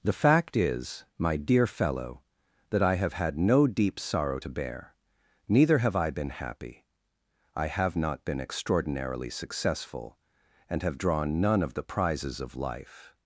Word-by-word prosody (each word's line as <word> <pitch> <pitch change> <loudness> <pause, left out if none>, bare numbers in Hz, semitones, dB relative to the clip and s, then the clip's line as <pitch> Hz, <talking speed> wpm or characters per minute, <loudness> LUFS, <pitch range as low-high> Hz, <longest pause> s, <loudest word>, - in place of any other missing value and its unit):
The - - +2
fact 160 +2 +5
is, - - -1
my 85 -1 +1
dear 120 +12 +4
fellow, 60 - -3 0.5
that 105 - +2
I 95 -1 +5
have 95 -1 -1
had 80 -5 -3
no 125 - +6
deep 105 -5 0
sorrow 70 -2 -2
to - - -9
bear, 60 -1 -8 0.5
neither 150 +8 +7
have 115 -5 +1
I 80 -4 +1
been 70 0 -5
happy. - - -11 0.7
I 75 - -1
have 95 +1 -1
not 80 -3 -2
been 65 - -3
extraordinarily 65 -1 -2
successful, - - -5 0.5
and - - -3
have 65 - -3
drawn 80 -2 0
none 105 -1 +4
of - - -4
the - - -4
prizes 70 -1 -3
of 65 -1 -9
life. 65 0 -9
80 Hz, 160 wpm, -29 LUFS, 65-100 Hz, 0.7 s, neither